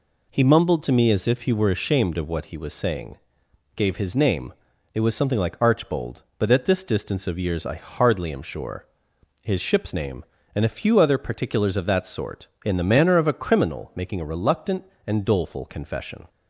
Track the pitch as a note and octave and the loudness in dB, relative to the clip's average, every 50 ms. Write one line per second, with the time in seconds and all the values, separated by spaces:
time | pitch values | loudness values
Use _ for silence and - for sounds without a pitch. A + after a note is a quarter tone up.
0 | _ _ _ _ _ _ _ - C3+ C3 D3 D#3+ F3 E3+ F3 D#3 - - C3 A#2+ | _ _ _ _ _ _ _ 2 4 6 6 6 6 4 0 0 2 2 2 4
1 | A#2 A#2 G#2 F#2 - A#2+ A#2+ - - B2+ A#2 G#2 G#2+ G2+ F2+ - - - D3+ C3+ | 4 4 2 2 0 -2 -2 -2 -2 -2 0 2 2 0 0 -2 -2 0 0 2
2 | A2 F2 D#2 E2 D2+ D#2 E2 D#2 - - - D2+ D#2 D2+ - - - F2+ D#2 C2 | 2 0 0 -4 -4 -4 -6 -6 -6 -8 -12 -10 -8 -8 -8 -4 -4 -4 -4 -4
3 | A1 A1 G#1+ _ _ _ _ _ _ _ _ _ _ _ _ - G#2+ G2 F2+ - | -8 -12 -16 _ _ _ _ _ _ _ _ _ _ _ _ -2 -2 -2 0 -2
4 | G#2 F2+ F#2+ C3 D3+ C3 F2+ C#2 B1 A#1+ - _ _ _ _ _ _ _ _ A2 | -6 -2 0 2 2 2 0 -2 -6 -12 -16 _ _ _ _ _ _ _ _ 0
5 | A2 A2+ A2 - D3 C3 C3 G#2+ F2+ E2+ - _ A#2+ A#2 A2+ - - _ E2 C#2 | 0 0 0 0 -2 0 0 0 0 -2 0 _ 2 2 2 0 -4 _ -6 -6
6 | A#1+ A#1+ B1+ - _ _ _ _ A2 G2+ A#2+ C#3 - - F#3 - - - A2+ G2+ | -6 -8 -12 -16 _ _ _ _ 2 2 2 2 4 0 0 0 0 -2 -2 -2
7 | - - G2+ F#2 - F#2+ E2+ F2+ F2+ F2 E2+ E2 - - D2 - - - - - | -2 -4 -6 -4 -4 -6 -4 -2 -2 -2 -2 -2 -4 -6 -8 -8 -12 -18 -2 2
8 | B2 B2 A2 F2+ F2 D#2+ C#2+ C2+ C#2 - - D#2 C2 A1 G1+ - - _ _ _ | 2 2 4 2 -2 -6 -6 -8 -10 -10 -10 -8 -8 -8 -10 -12 -14 _ _ _
9 | _ _ _ _ _ _ _ _ _ G#2+ G2 F2 - - - G3 - - - F2 | _ _ _ _ _ _ _ _ _ -2 -2 -2 0 0 0 0 0 -2 -6 -6
10 | D2 C#2 C2 B1+ - _ _ _ _ _ _ G#2 A2 A2 - - - G#3 A#3 G#3 | -6 -6 -8 -12 -16 _ _ _ _ _ _ 0 0 0 -2 -2 0 4 6 6
11 | E3 C#3+ C#3 C3 - - B2+ - C#3+ A#2+ - A2+ G#2 G2+ F#2 G2+ E2+ G2 G2 F#2 | 6 6 4 2 -2 -6 -6 -6 -6 -2 0 0 0 2 0 0 0 0 0 0
12 | - - - - C#2 G1+ G1+ _ - _ _ _ _ G#2+ F#2+ F2+ E2+ F#2 A2 C3+ | 0 -4 -8 -8 -8 -8 -10 _ -18 _ _ _ _ -2 0 0 2 4 4 4
13 | E3 F3+ F3+ E3+ D#3 D#3 - - - - A3+ G#3+ B2 E2 C#2+ A1+ - - _ F2+ | 4 4 4 2 2 0 -4 -4 0 0 2 2 2 0 -2 -8 -12 -12 _ -8
14 | F2+ - G#2+ F2+ D#2+ D2 D#2+ F2 F#2 B2+ D#3+ - - - F#3+ F#3 - _ _ _ | -6 -4 -4 -6 -4 -4 -6 -2 0 0 -2 0 -2 -6 -6 -6 -6 _ _ _
15 | _ - G#2 G#2+ G2 G#2+ G#2+ F#2 D#2 - - C#2 C2 _ - D#2 C#2+ - D#2+ B1 | _ -4 -4 -2 0 2 0 0 0 -4 -8 -12 -12 _ -10 -12 -8 -8 -8 -8
16 | - - - - - - _ _ _ | -8 -10 -16 -18 -20 -20 _ _ _